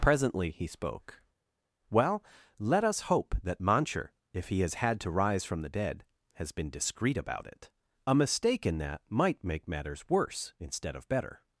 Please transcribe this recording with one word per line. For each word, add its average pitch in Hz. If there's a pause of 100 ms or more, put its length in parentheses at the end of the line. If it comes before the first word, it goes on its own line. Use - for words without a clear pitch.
Presently 135
he 80
spoke: - (680)
"Well, 151 (340)
let 143
us -
hope -
that 92
Mancher, 107 (240)
if 90
he 95
has 85
had 117
to 90
rise 95
from 85
the 73
dead, 98 (280)
has -
been 76
discreet -
about -
it. - (380)
A 135
mistake 180
in 82
that 73
might 151
make 80
matters 73
worse -
instead 73
of 65
better." - (160)